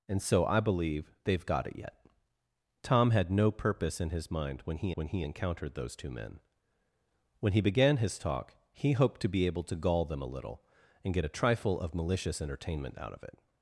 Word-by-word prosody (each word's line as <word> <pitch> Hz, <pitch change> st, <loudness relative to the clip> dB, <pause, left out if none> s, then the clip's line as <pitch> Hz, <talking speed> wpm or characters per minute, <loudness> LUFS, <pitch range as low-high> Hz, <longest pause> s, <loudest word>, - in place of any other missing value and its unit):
And 100 Hz, -1 st, -1 dB
so 100 Hz, -, +4 dB
I 110 Hz, -, +4 dB
believe 85 Hz, -8 st, -1 dB
they've 95 Hz, -4 st, 0 dB
got -, -, 0 dB
it -, -, -11 dB
yet." -, -, -13 dB, 0.8 s
Tom 120 Hz, -1 st, +6 dB
had 95 Hz, -6 st, +4 dB
no 105 Hz, +2 st, +5 dB
purpose 100 Hz, -6 st, -2 dB
in 85 Hz, -, -2 dB
his 85 Hz, -1 st, -6 dB
mind 70 Hz, -6 st, -4 dB
when 80 Hz, -, -4 dB
he 95 Hz, -, -3 dB
when 80 Hz, -2 st, -5 dB
he 95 Hz, -, -3 dB
encountered 80 Hz, -1 st, -5 dB
those -, -, -7 dB
two 75 Hz, -, -9 dB
men. -, -, -11 dB, 1.0 s
When 105 Hz, -, +2 dB
he 110 Hz, -, +6 dB
began 130 Hz, +8 st, +6 dB
his 110 Hz, -7 st, -1 dB
talk -, -, -5 dB, 0.2 s
he 145 Hz, 0 st, +1 dB
hoped 130 Hz, -2 st, +3 dB
to -, -, +1 dB
be 95 Hz, -2 st, +2 dB
able 85 Hz, 0 st, -2 dB
to -, -, -5 dB
gall 85 Hz, 0 st, +2 dB
them 75 Hz, -2 st, -6 dB
a 65 Hz, -, -6 dB
little 65 Hz, +1 st, -10 dB, 0.4 s
and 95 Hz, -, -2 dB
get 90 Hz, -4 st, 0 dB
a -, -, -2 dB
trifle 115 Hz, -, +1 dB
of 90 Hz, -4 st, -6 dB
malicious 90 Hz, +1 st, -2 dB
entertainment 70 Hz, -1 st, -6 dB
out -, -, -9 dB
of -, -, -15 dB
it. -, -, -16 dB
90 Hz, 210 wpm, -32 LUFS, 80-105 Hz, 1.0 s, Tom